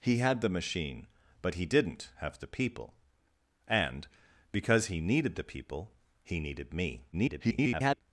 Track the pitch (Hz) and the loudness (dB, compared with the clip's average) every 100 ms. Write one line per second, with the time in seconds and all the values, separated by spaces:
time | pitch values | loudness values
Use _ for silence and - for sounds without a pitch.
0 | 123 117 131 127 110 90 - 90 73 60 | 2 4 4 2 2 0 -2 -4 -4 -8
1 | - _ _ - 90 85 87 135 101 65 | -14 _ _ -4 -4 -2 2 4 2 -6
2 | - - 73 - - - 127 - 55 _ | -16 -8 -8 -8 -12 -4 -4 -4 -14 _
3 | _ _ _ _ _ _ - 110 76 65 | _ _ _ _ _ _ 0 2 2 -4
4 | - - - - _ 101 - 113 107 85 | -12 -20 -20 -20 _ -2 4 4 4 -2
5 | 82 143 127 82 - - - 71 104 _ | 2 2 2 -4 -8 -10 -8 -8 -8 _
6 | _ _ - 85 76 69 67 80 87 58 | _ _ -6 -4 -2 -6 -6 -2 -2 -4
7 | - 82 117 71 113 113 139 82 139 143 | -6 0 0 2 0 2 0 2 0 0
8 | _ | _